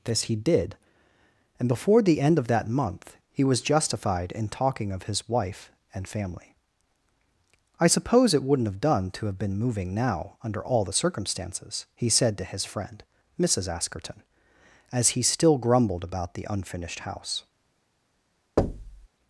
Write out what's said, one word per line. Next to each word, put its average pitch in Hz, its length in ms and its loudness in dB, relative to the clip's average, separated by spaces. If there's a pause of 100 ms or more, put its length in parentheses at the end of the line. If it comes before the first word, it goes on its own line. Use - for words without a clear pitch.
This 113 180 0
he 117 120 0
did; 110 400 2 (840)
and 123 80 -2
before 196 340 4
the 180 200 4
end 156 180 4
of 117 80 -2
that 110 200 2
month 113 500 -4 (140)
he 139 120 0
was 131 180 2
justified 104 680 0
in 110 160 -6
talking 117 440 -4
of 92 120 -8
his - 260 -6
wife 104 420 -4 (220)
and 95 140 -8
family. - 480 -8 (1200)
"I 170 60 4
suppose 233 480 6
it 139 80 4
wouldn't 131 260 2
have 98 140 -4
done 104 300 2
to - 160 -6
have 98 100 -4
been 98 220 -2
moving 104 340 -2
now, 104 480 -2
under 110 240 -6
all 117 200 2
the 87 140 -2
circumstances," - 840 -4 (100)
he 120 120 -2
said 113 300 2
to 92 80 -6
his 98 180 -8
friend, - 400 -10 (340)
Missus 110 300 0
Askerton, - 560 -8 (680)
as 123 300 0
he - 20 0
still 156 360 4
grumbled 113 480 2
about 87 280 -6
the - 160 -8
unfinished 90 500 -6
house. - 440 -8 (1900)